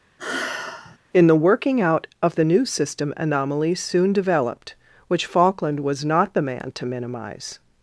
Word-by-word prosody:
In 175 -2 +8
the 160 -1 +7
working 230 - +3
out 160 -6 +1 0.2
of 170 0 +1
the 160 - +3
new 170 +10 +4
system 145 - -3
anomalies 155 +2 -1
soon 185 +2 +1
developed, 175 - -1 0.3
which 175 -2 0
Falkland 175 -5 +1
was 140 0 -3
not 175 +6 +1
the 190 - +1
man 130 -1 -7
to - - -8
minimize. 120 -4 -9
160 Hz, 145 wpm, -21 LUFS, 140-180 Hz, 0.3 s, In